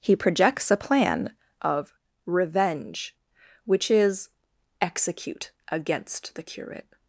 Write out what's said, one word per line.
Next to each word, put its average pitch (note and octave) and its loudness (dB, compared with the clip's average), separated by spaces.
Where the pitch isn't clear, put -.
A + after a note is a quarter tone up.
He G3 6
projects G3 2
a - 4
plan - 0
of D3 -2
Revenge, F3 -2
which F#3+ 2
is G3+ 2
execute - -4
against - -4
the - -12
Curate. - -14